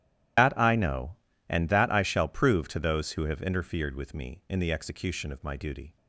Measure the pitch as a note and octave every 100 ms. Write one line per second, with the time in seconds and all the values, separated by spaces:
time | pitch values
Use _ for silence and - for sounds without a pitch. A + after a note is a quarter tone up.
0 | _ _ _ A#2 C3 - A#2 A2+ F2 C2
1 | C#2+ - _ _ - E2+ E2 G2+ A#2 G#2
2 | F#2+ G2 D#2+ - C#3 F#2 D2 E2 D#2+ D#2
3 | D#2 - D#2 D#2 E2+ F2+ E2 E2+ D2 C2+
4 | C#2 D#2+ B1+ - _ F#2+ E2+ D#2 - -
5 | F#2 - D2 C#2 D2+ C#2+ D#2 C#2 C#2 _